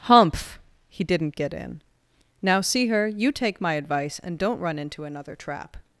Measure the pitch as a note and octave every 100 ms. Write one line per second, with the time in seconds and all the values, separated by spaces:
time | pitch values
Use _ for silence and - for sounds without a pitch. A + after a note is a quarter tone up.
0 | - A#3+ F3+ - - - - _ _ -
1 | F3+ F3 D3+ - C#3+ - B2 A#2+ _ _
2 | _ _ _ _ G3 F#3+ F#3+ B3+ A#3+ G#3+
3 | G#3+ G#3 B3 - A#3 F3+ F3+ D3+ D3 C#3+
4 | D3 - F3+ E3 G3 B3 E3+ D3+ D3 -
5 | D3+ C#3+ C#3+ - - C#3+ - - - _